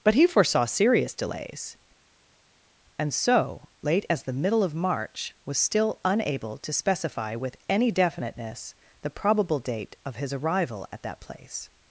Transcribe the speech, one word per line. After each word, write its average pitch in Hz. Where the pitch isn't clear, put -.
But 214
he 302
foresaw 160
serious 190
delays, -
and 151
so -
late 170
as 160
the 127
middle 196
of 165
March 160
was 143
still -
unable 143
to -
specify 131
with 123
any 226
definiteness 123
the -
probable 202
date 117
of 131
his 131
arrival 139
at 107
that -
place. -